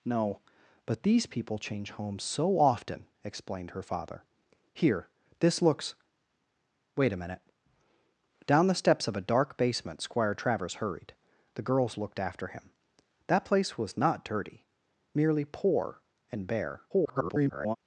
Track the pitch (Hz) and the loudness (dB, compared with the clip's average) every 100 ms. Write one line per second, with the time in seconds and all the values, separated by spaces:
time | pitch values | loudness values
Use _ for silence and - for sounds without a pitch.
0 | 123 117 107 98 _ _ _ _ - 113 | 0 0 0 -2 _ _ _ _ -6 0
1 | 196 233 - 120 - 107 - 104 101 - | 4 4 2 -6 -4 -6 -6 -8 -8 -6
2 | 104 98 - - 170 180 147 110 - 85 | -6 -6 -6 -2 0 6 6 4 -4 -12
3 | - _ 104 - - 95 87 95 - 90 | -12 _ -12 -12 -8 -8 -6 -8 -6 -6
4 | 82 85 _ _ _ _ _ - 160 90 | -6 -14 _ _ _ _ _ 0 2 2
5 | - _ _ _ 170 - 170 139 - - | -4 _ _ _ 2 4 2 2 -6 -14
6 | _ _ _ _ _ _ _ _ _ - | _ _ _ _ _ _ _ _ _ 0
7 | 131 95 87 92 _ _ _ _ _ _ | 0 0 -6 -10 _ _ _ _ _ _
8 | _ _ _ _ - 147 185 180 170 156 | _ _ _ _ 4 6 6 4 4 4
9 | - 98 92 117 143 - 123 117 87 78 | 0 -4 0 2 2 0 0 0 -8 -12
10 | - 120 107 104 127 113 90 - 107 85 | -6 -2 0 0 -2 -2 -4 -4 -6 -6
11 | - _ _ _ _ - 110 131 120 - | -12 _ _ _ _ -8 0 0 0 -4
12 | 104 - 92 - 92 - - _ _ _ | -8 -4 -6 -6 -10 -10 -18 _ _ _
13 | _ _ - 185 - 196 190 - 104 - | _ _ 0 0 2 0 0 -4 -6 0
14 | 147 120 - 107 - - _ _ _ _ | 0 0 -4 -4 -4 -12 _ _ _ _
15 | _ 147 156 151 143 - 202 135 80 - | _ 0 2 0 -2 -2 2 2 -2 -8
16 | _ _ _ 110 92 113 78 69 _ 196 | _ _ _ -8 -2 -2 -2 -8 _ 0
17 | 156 - - - 143 - 107 110 | 0 -2 -2 0 0 0 -4 -4